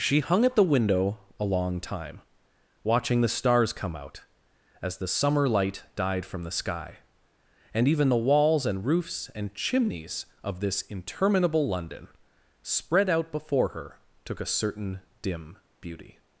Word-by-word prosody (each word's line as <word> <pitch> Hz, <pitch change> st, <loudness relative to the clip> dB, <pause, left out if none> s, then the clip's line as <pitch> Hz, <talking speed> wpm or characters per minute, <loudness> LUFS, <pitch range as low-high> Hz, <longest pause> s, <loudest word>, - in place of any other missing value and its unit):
She 145 Hz, +2 st, +4 dB
hung 180 Hz, -, +3 dB
at 255 Hz, 0 st, +2 dB
the 195 Hz, -7 st, +5 dB
window 105 Hz, -5 st, +2 dB, 0.2 s
a 105 Hz, -, -1 dB
long 90 Hz, -2 st, -1 dB
time, -, -, -9 dB, 0.6 s
watching 120 Hz, +2 st, +2 dB
the 115 Hz, -1 st, +3 dB
stars 120 Hz, -2 st, +4 dB
come 90 Hz, -5 st, -6 dB
out, 70 Hz, -2 st, -13 dB, 0.6 s
as 90 Hz, 0 st, -4 dB
the 95 Hz, -, -5 dB
summer 145 Hz, +7 st, +3 dB
light 100 Hz, -4 st, 0 dB
died 95 Hz, -1 st, -2 dB
from 95 Hz, -2 st, -8 dB
the 85 Hz, -1 st, -3 dB
sky, -, -, -4 dB, 0.7 s
and 115 Hz, +3 st, +2 dB
even 145 Hz, -2 st, +4 dB
the 120 Hz, -2 st, +2 dB
walls 150 Hz, +1 st, +4 dB
and 95 Hz, -3 st, -2 dB
roofs 170 Hz, +7 st, -1 dB
and 105 Hz, -1 st, -6 dB
chimneys 105 Hz, -, -1 dB, 0.2 s
of 95 Hz, -3 st, -6 dB
this 100 Hz, 0 st, +1 dB
interminable 160 Hz, -, +1 dB
London 90 Hz, -, -6 dB, 0.6 s
spread 190 Hz, +3 st, +2 dB
out 165 Hz, -1 st, +1 dB
before 150 Hz, -3 st, -1 dB
her -, -, -12 dB, 0.2 s
took -, -, -7 dB
a -, -, -1 dB
certain 100 Hz, -3 st, -1 dB, 0.2 s
dim 85 Hz, -5 st, -7 dB, 0.2 s
beauty. 85 Hz, -1 st, -14 dB
110 Hz, 155 wpm, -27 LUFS, 95-150 Hz, 0.7 s, the